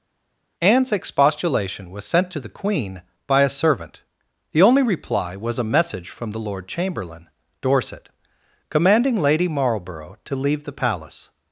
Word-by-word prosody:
Anne's 245 Hz, +7 st, +5 dB
expostulation 140 Hz, -, +1 dB
was 105 Hz, +1 st, -7 dB
sent 180 Hz, -, +2 dB
to 155 Hz, -, -4 dB
the 115 Hz, -6 st, -11 dB
Queen 105 Hz, -, -4 dB, 0.3 s
by 135 Hz, 0 st, +5 dB
a 140 Hz, -, +4 dB
servant. 140 Hz, +1 st, -1 dB, 0.5 s
The 165 Hz, +4 st, +5 dB
only 260 Hz, +6 st, +7 dB
reply 160 Hz, -, -2 dB
was 115 Hz, +4 st, -4 dB
a 110 Hz, -2 st, -2 dB
message 95 Hz, -, +1 dB
from 115 Hz, +1 st, -8 dB
the 110 Hz, -, -6 dB
Lord 100 Hz, -4 st, -6 dB
Chamberlain, 90 Hz, -, -5 dB, 0.3 s
Dorset, 130 Hz, -1 st, -1 dB, 0.6 s
commanding 210 Hz, -, +3 dB
Lady 155 Hz, +5 st, +3 dB
Marlborough 105 Hz, -, -3 dB
to 140 Hz, -, -4 dB
leave 145 Hz, +2 st, -1 dB
the 145 Hz, -, -8 dB
palace. 110 Hz, -, -4 dB
140 Hz, 145 wpm, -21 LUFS, 100-170 Hz, 0.6 s, only